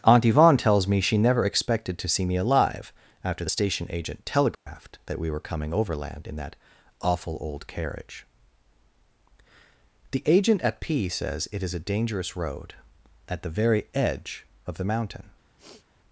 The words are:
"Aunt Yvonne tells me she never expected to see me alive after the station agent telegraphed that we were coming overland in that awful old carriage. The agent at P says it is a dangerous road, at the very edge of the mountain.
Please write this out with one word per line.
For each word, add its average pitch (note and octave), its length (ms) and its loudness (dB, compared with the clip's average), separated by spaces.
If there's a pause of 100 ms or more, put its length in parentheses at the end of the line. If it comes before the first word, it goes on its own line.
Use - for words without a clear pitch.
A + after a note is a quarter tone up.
"Aunt A#2+ 220 8
Yvonne C#3+ 320 8
tells G#2 300 4
me G2+ 120 2
she G#2+ 180 2
never A2+ 280 4
expected G2+ 540 -2
to - 80 -6
see F#2 180 0
me F2+ 100 0
alive A2+ 560 0 (320)
after F2+ 220 -2
the D#2+ 80 -4
station - 440 -2
agent E2 340 -6
telegraphed - 800 -2
that - 140 -6
we D#2+ 120 -2
were D2+ 100 -4
coming D#2 320 -6
overland D2 540 -4
in C#2+ 80 -10
that C#2+ 220 -10 (440)
awful F2 380 -2
old D2 300 -8
carriage. - 580 -8 (1800)
The C3+ 140 -4
agent G3 380 4
at - 180 -2
P A2+ 280 -2
says - 420 -4
it G2 120 -4
is F2 100 -4
a E2+ 180 -6
dangerous G#2+ 440 -2
road, D#2 400 -6 (540)
at F#2+ 140 -6
the E2+ 60 -4
very G#2+ 460 2
edge G2 500 -4 (220)
of E2+ 100 -8
the F#2 80 -4
mountain. A2 460 -4 (800)